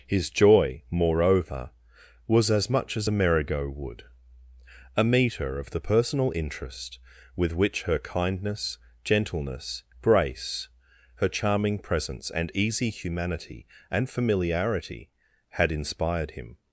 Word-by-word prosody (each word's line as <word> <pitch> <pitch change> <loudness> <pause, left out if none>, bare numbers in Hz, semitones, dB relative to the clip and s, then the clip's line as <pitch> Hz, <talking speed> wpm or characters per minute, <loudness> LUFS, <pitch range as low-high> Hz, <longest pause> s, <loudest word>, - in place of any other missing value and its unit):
His 95 -3 +2
joy, 105 -10 +6
moreover, 85 -5 +2 0.6
was 115 0 +5
as 105 -1 +2
much 135 -1 0
as 110 -1 0
Amerigo 80 -8 +1
would! 70 -1 -11 0.9
a - - +4
meter 115 - +2
of 70 - -10
the - - -4
personal 125 +4 +2
interest 65 -5 -7 0.4
with 85 -2 -1
which 100 +4 0
her - - 0
kindness, 95 -4 -3 0.3
gentleness, 70 - -2 0.2
grace, - - +2 0.5
her - - 0
charming 105 -1 0
presence - - -3
and 85 0 -3
easy 110 +4 +1
humanity 85 -4 -6 0.2
and 130 +1 -1
familiarity, 95 -8 -1 0.4
had 85 -2 +2
inspired 80 +1 -2
him. - - -15
90 Hz, 115 wpm, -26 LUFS, 80-105 Hz, 0.9 s, joy